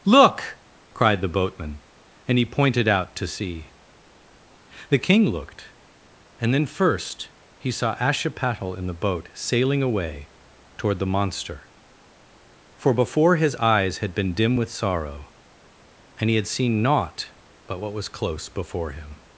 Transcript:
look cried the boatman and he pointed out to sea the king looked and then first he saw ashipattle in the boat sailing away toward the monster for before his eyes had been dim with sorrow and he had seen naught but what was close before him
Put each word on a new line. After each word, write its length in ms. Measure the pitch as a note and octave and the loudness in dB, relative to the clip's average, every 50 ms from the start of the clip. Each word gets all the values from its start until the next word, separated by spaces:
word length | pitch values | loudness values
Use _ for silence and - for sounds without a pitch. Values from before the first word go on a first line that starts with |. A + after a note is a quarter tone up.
| _ | _
look 520 | F#3+ A3+ C#4 C4 - - - - - - - _ - - - - _ - | 6 8 8 8 8 6 -2 -10 -12 -14 -16 _ -20 -20 -20 -20 _ -2
cried 260 | - B2 A2 G#2 F#2 | 2 4 4 4 2
the 140 | F#2+ F2+ E2 | 0 -2 0
boatman 460 | G2 F#2 F#2 - - F2 D2+ D2 D2 - - _ - - - - - - | 0 0 -2 -4 -8 -8 -8 -8 -12 -14 -20 _ -20 -20 -20 -20 -12 -4
and 120 | - B2 B2 | 0 2 2
he 60 | A#2+ | 0
pointed 420 | - - - C#3 C#3 A#2 B2+ G#2+ | 0 0 2 2 2 2 2 2
out 280 | A2 G2+ F#2+ F2+ - - | 2 2 2 0 -4 -8
to 100 | - G2+ | -10 -8
sea 420 | F2 - - G#2+ F2+ E2+ E2 D#2 - - - - - - - _ - - - - - - - - _ - - - - - - - - | -8 -6 -6 -6 -6 -6 -10 -12 -16 -20 -20 -20 -20 -20 -20 _ -20 -20 -20 -20 -20 -20 -20 -20 _ -20 -20 -20 -20 -20 -20 0 2
the 100 | D3 C3 | 2 2
king 300 | - - F#3 A3 A3 C3+ | 4 4 6 6 6 4
looked 360 | F2+ D#2+ D2 - - - - - - - - - _ _ - - - - - - - - | 2 -2 -6 -10 -16 -20 -20 -20 -20 -20 -20 -20 _ _ -20 -20 -20 -20 -20 -20 -8 -2
and 140 | A#2 A2+ B2+ | 0 2 2
then 120 | C#3+ D#3 | 2 0
first 640 | B2+ - - F#3+ E3+ A2 F2 - - - - - - - - - _ - - | -2 0 0 2 2 2 0 -4 -10 -12 -14 -16 -18 -18 -20 -20 _ -20 -8
he 100 | - C3 | -6 -6
saw 260 | A#2+ - B2+ A2+ G#2+ | -4 -2 -2 -2 -2
ashipattle 800 | - A#2+ C#3 C#3+ - - D#3 - - - B2 A2+ - - F#2 F#2 | 0 0 0 0 0 -4 -6 -4 -2 -4 -4 -2 -2 -6 -6 -6
in 120 | F#2+ F#2 | -4 -6
the 140 | F#2 F2 E2+ | -6 -4 -2
boat 280 | - G2+ F2+ E2+ D#2+ - - | -2 -2 -2 -2 -6 -12 -16
sailing 500 | - - - B2+ A#2+ B2+ C3+ C#3+ C#3 C3+ | -12 -6 -2 0 0 2 2 0 0 0
away 460 | B2+ A2+ G2 F2 D#2 D2 D2 C#2+ - - - - - - - - - - | 0 0 -2 -2 -4 -6 -10 -14 -18 -20 -20 -20 -20 -20 -20 -20 -20 -12
toward 200 | - - G#2 G2+ | -4 -2 -2 0
the 160 | F2+ F#2+ F#2+ F#2+ | 0 -2 0 0
monster 560 | G2 G2+ F#2+ F2+ - - - D#2+ D2+ - - - - - - - _ - - - - - - - - - - - - _ - - | 0 0 -2 -4 -8 -10 -12 -12 -14 -16 -20 -20 -20 -20 -20 -20 _ -20 -20 -20 -20 -20 -20 -20 -20 -20 -20 -20 -20 _ -20 -20
for 200 | - - C#3+ A#2+ | 0 0 2 4
before 400 | A#2+ A#2+ - - D#3 D#3 F3 F3+ | 4 0 2 2 4 4 4 4
his 200 | D#3 D#3+ D3 B2+ | 4 2 0 0
eyes 420 | A#2+ A#2 A2+ A2 G#2 F#2+ F#2+ F2+ - | 0 2 2 4 4 2 0 -2 -4
had 160 | A2 G2 F2 | -6 -4 -2
been 180 | G#2+ G2 F#2+ E2+ | -2 -2 -2 0
dim 240 | F#2+ A2 A#2 B2+ | 2 2 2 2
with 160 | A#2+ A#2 A2+ | 0 -2 -4
sorrow 640 | - - A2+ G2+ F2+ E2+ D#2 D2 C#2+ D2 D2 - - - - - - - - - - - - - - - - - - | -4 -4 -2 0 0 -2 -4 -6 -10 -12 -16 -18 -20 -20 -20 -20 -20 -20 -20 -20 -20 -20 -20 -20 -20 -20 -20 -20 -6
and 120 | - A2+ A2 | -2 0 2
he 80 | A2+ | 2
had 100 | A2 G2 | 0 0
seen 340 | - - - B2+ A#2+ A2+ G#2+ | -2 -4 -2 0 0 2 2
naught 500 | A2 C3 D3+ C3 F2+ D#2 - - - - - - - - - - _ | 2 2 2 0 0 -4 -8 -12 -14 -14 -14 -20 -20 -20 -20 -20 _
but 140 | - G2 F2+ | -10 -8 -8
what 120 | G#2 G#2 G#2 | -6 -8 -6
was 140 | G#2+ G2 | -8 -10
close 400 | - - - A2 F2+ D#2+ D2+ - | -10 -6 -4 -4 -4 -4 -6 -10
before 440 | - - G2+ F2 - - F2+ E2 D#2 | -8 -8 -8 -8 -6 -6 -6 -6 -6
him 320 | C#2 D2 D2+ D2 D2 - - - - | -8 -12 -14 -16 -18 -20 -20 -20 -20